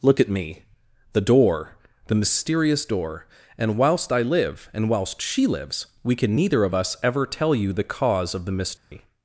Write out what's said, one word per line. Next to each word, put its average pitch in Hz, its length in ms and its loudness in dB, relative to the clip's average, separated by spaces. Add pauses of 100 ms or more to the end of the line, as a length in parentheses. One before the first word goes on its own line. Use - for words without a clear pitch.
look 135 180 6
at 123 100 4
me 90 340 -6 (500)
the 107 80 2
door, 101 580 4 (300)
the 110 80 0
mysterious 151 720 0
door 82 420 -6 (340)
and 107 160 0
whilst 143 360 2
I 123 80 2
live, 117 520 -2
and 110 160 -2
whilst 101 320 -2
she - 240 0
lives, 71 420 -4 (140)
we 123 140 0
can 110 220 0
neither 143 280 2
of 95 120 0
us 92 280 -2
ever 127 240 0
tell 156 300 0
you 98 160 0
the 98 120 -2
cause 95 500 -2
of 92 100 -6
the 95 80 -6
mystery. - 540 -8 (180)